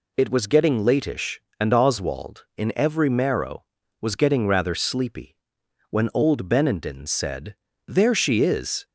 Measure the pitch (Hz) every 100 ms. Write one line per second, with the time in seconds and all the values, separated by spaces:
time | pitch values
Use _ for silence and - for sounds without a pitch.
0 | _ - 117 123 104 151 156 120 104 139
1 | - - - - _ _ 110 120 135 110
2 | 85 67 - - _ - 107 - 151 156
3 | 147 123 135 113 67 - _ _ _ _
4 | 110 104 143 139 101 98 87 85 - 127
5 | 123 - 64 _ _ _ _ _ _ 104
6 | 113 - 156 135 90 120 151 92 78 67
7 | 73 - 73 67 80 - _ _ - 131
8 | 226 233 - 110 - 80 64 - -